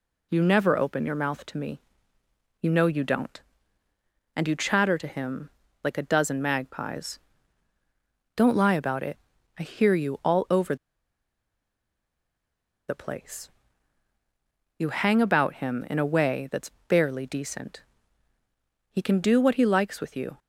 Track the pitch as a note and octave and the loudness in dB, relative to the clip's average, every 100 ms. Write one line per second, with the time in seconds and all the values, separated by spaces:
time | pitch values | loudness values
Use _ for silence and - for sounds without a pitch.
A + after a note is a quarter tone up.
0 | _ _ _ E3 F3 G3+ G3 - C#3 C3+ | _ _ _ 2 4 4 4 2 0 -2
1 | D3+ D3 C#3+ C#3+ - D3+ C#3+ C#3+ _ _ | -4 -2 -4 -4 -8 -8 -8 -10 _ _
2 | _ _ _ _ _ _ E3 E3 E3+ D3 | _ _ _ _ _ _ 0 2 2 0
3 | C3 C3 C#3+ - _ _ _ _ _ _ | -2 -4 -4 -14 _ _ _ _ _ _
4 | _ _ _ - D#3 D#3 - G3 G3 E3+ | _ _ _ -4 -4 -2 0 2 2 0
5 | D3 - C3 C3+ D3+ _ _ _ D3 - | -4 -8 -6 -8 -14 _ _ _ -6 -6
6 | C#3 D#3 D3 C3+ C#3+ C3+ C3 - A2 - | 0 2 2 -2 -2 -2 -4 -10 -10 -10
7 | - - _ _ _ _ _ _ _ _ | -12 -16 _ _ _ _ _ _ _ _
8 | _ _ _ - A#3+ G3+ G3+ F3 C#3 C3 | _ _ _ 2 2 4 2 2 -2 -4
9 | C#3+ - _ _ _ - D#3+ - G#3+ F3+ | -8 -12 _ _ _ -14 -14 2 4 4
10 | C#3+ C3+ E3 F3 - F#3 F3+ C#3+ _ _ | -2 -2 0 0 2 0 0 -6 _ _
11 | _ _ _ _ _ _ _ _ _ _ | _ _ _ _ _ _ _ _ _ _
12 | _ _ _ _ _ _ _ _ - - | _ _ _ _ _ _ _ _ -12 -10
13 | - - - - - _ _ _ _ _ | -10 -12 -14 -18 -18 _ _ _ _ _
14 | _ _ _ _ _ _ _ _ D#3+ - | _ _ _ _ _ _ _ _ -6 -2
15 | G3+ A3+ A3+ E3 C#3+ - C3+ B2 - D3+ | 2 2 4 4 2 -2 -6 -6 -4 -2
16 | D3 D#3+ C#3+ C3 C3+ - - _ _ F3 | 2 2 2 0 -4 -8 -8 _ _ 2
17 | D3+ C3 C3 C#3 C#3 - C3 - _ _ | 2 -2 -6 -8 -8 -10 -14 -18 _ _
18 | _ _ _ _ _ _ _ _ _ - | _ _ _ _ _ _ _ _ _ -6
19 | - F#3+ G3+ A#3+ C4 B3+ A#3 F#3+ G3+ - | 0 0 4 4 4 4 4 4 0 -6
20 | - C3 B2+ - | -10 -8 -10 -12